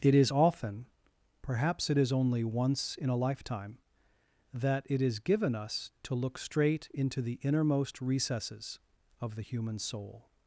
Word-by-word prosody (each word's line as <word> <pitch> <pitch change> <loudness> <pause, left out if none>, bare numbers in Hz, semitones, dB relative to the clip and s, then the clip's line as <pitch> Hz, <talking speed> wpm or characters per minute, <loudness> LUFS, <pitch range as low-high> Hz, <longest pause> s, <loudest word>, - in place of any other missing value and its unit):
It 140 0 +7
is 140 -3 +8
often, 135 -7 +3 0.6
perhaps 145 +7 0
it 145 - +3
is 135 -2 +4
only 125 -3 +2
once 125 +4 0
in 130 - -2
a 125 - +1
lifetime, 125 -4 -4 0.7
that 135 +2 0
it 135 -2 0
is 125 -5 +2
given 160 - +2
us 105 +1 -5
to - - -4
look 125 +1 -3
straight 150 0 +1
into 135 -2 -1
the 120 0 -4
innermost 145 -1 +1
recesses 125 -4 -2 0.4
of 120 -3 -6
the 110 - -8
human 110 -1 -5
soul. 110 +2 -7
130 Hz, 155 wpm, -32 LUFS, 115-140 Hz, 0.7 s, is